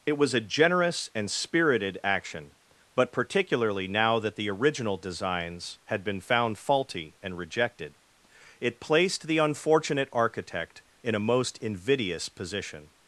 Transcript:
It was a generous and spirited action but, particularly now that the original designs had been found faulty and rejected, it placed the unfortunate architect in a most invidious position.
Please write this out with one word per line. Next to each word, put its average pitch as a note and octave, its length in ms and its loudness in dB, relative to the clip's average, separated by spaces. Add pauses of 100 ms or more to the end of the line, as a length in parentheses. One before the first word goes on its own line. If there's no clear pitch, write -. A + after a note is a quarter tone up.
It D3 140 0
was C#3 160 4
a A#2+ 80 2
generous E3+ 720 2
and G#2 160 -2
spirited A#2 720 2
action F2 480 -4 (420)
but, B2+ 200 2
particularly A#2 760 0
now A2 320 4
that G#2+ 160 -2
the G#2 140 -4
original A2 480 0
designs F2 880 -6
had G#2+ 180 -4
been G2 160 -4
found A#2 380 0
faulty G2+ 680 -2
and F#2 140 -8
rejected, E2+ 580 -4 (640)
it A#2+ 220 -4
placed E3+ 460 2
the D#3+ 100 0
unfortunate D#3 760 2
architect G2+ 720 -2 (200)
in A2+ 120 0
a G#2 100 0
most A#2+ 340 2
invidious G#2 680 -2
position. E2+ 600 -10 (180)